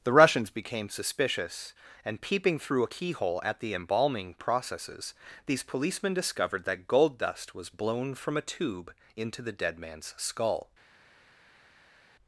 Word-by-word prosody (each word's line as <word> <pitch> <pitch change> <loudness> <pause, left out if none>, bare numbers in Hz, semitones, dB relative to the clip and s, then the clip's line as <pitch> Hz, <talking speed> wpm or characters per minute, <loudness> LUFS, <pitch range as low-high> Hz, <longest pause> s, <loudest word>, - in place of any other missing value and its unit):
The 125 - +1
Russians 150 -8 +10
became 110 -1 -6
suspicious - - -1 0.3
and 105 0 -5
peeping 190 -4 +2
through 130 -3 +1
a - - 0
keyhole 175 - -3
at 110 +1 -1
the 110 -3 -4
embalming 95 - +1
processes - - -3 0.3
these 135 -2 0
policemen 180 +8 -1
discovered 95 - 0
that 90 -1 -3
gold 155 -6 +6
dust - - -4
was - - -10
blown 120 +5 -3
from 150 +3 -3
a - - 0
tube 90 - -5 0.2
into 115 +3 -6
the 115 -2 -5
dead 85 -4 -2
man's 80 -2 -11
skull. - - -1
115 Hz, 140 wpm, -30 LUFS, 95-150 Hz, 0.3 s, Russians